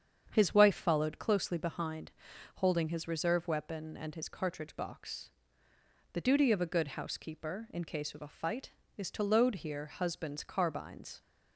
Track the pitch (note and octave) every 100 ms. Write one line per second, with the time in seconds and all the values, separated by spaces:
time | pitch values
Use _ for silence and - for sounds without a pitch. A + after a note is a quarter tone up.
0 | _ _ - - G3 G3+ G#3 - - D3+
1 | D#3 - - G3+ - E3+ E3 - E3 D#3
2 | D#3 _ - - - - F#3 E3+ D#3+ E3
3 | - E3 F3 F3 E3+ D3+ - D#3+ D#3 D#3
4 | D#3 D#3+ D#3+ - F#3 - D#3 - F#2+ -
5 | - - - _ _ _ _ _ _ _
6 | _ F3+ A#3+ C#4+ C4+ G3 E3+ E3+ D#3 -
7 | D3+ - - D#3 D#3 G3 A3+ F3 E3 D#3
8 | D3 - D3 - E3 A#3+ - _ _ -
9 | G3 - G#3 G#3+ B3+ G#3+ D#3 C#3+ D3+ -
10 | F3 - D3+ D3 - - E3+ D#3 D#2+ F2
11 | - - _ _ _